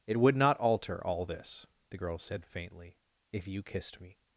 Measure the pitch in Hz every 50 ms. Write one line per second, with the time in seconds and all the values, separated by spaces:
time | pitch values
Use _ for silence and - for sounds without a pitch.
0 | _ - 110 117 120 135 131 131 135 143 143 - 117 117 113 107 - - 90 -
1 | - 95 90 85 90 87 82 - - - - - - _ _ _ _ _ - 92
2 | 92 87 85 82 - - 101 95 87 _ - 90 87 87 87 87 87 87 _ _
3 | _ _ _ _ _ _ - 104 85 98 95 101 98 - - 95 - - - -
4 | 92 90 98 _ _ _ _